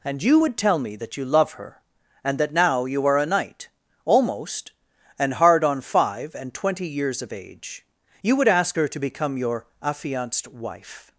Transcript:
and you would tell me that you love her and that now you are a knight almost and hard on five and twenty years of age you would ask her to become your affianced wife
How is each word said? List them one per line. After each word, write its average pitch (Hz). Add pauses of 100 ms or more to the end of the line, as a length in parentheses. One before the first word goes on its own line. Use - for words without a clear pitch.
and 139
you 285
would 311
tell 202
me 110
that 110
you 135
love 147
her - (420)
and 139
that 147
now 147
you 135
are 143
a 147
knight 175 (380)
almost 165 (460)
and 135
hard 165
on 139
five 131
and 127
twenty 185
years 143
of 120
age 92 (380)
you 233
would 269
ask 180
her 156
to -
become 139
your 120 (140)
affianced 131
wife 101